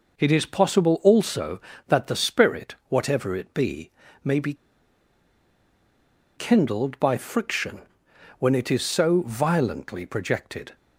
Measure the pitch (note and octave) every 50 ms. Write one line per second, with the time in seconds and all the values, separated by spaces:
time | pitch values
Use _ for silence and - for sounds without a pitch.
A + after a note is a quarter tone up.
0 | _ _ _ _ D3+ C#3+ D#3+ D3+ - - - - G3 F3 - G3+ E3+ E3 E3 -
1 | - G3 A3 A3+ - - - - D#2 D2+ F2+ - - - - - _ - - C3+
2 | - - A2+ - - - _ - A3+ D#3+ - D#2 - - - _ _ _ C3 C3
3 | - - C#3+ B2 - G2+ F2+ F#2 - _ _ D3+ C3+ F#2 - D2+ E2 _ _ _
4 | - - - _ _ C3+ C#3 D3 D3 D3 C#3 _ _ _ _ _ _ _ _ _
5 | _ _ _ _ _ _ _ _ _ _ _ _ _ _ _ _ _ _ _ _
6 | _ _ _ _ _ _ _ _ - - A#3+ A3 D3+ A#2+ G#2 G#2 C3 C#3 C3 _
7 | - C3+ B2+ - - - - A#3+ - - - - - - - - - _ _ _
8 | _ _ _ - - - - _ B2+ B2+ C3+ B2+ B2 - C#3 A#2+ - - - -
9 | E3 E3 F3 F3+ - A#2+ A2 A2+ D3+ D#3 F3 E3+ C3+ G2+ D#2 C#2+ C2+ - - F2+
10 | F2 - - A2+ F#2 - B2 - _ _ - E2+ - - - _ _ _ _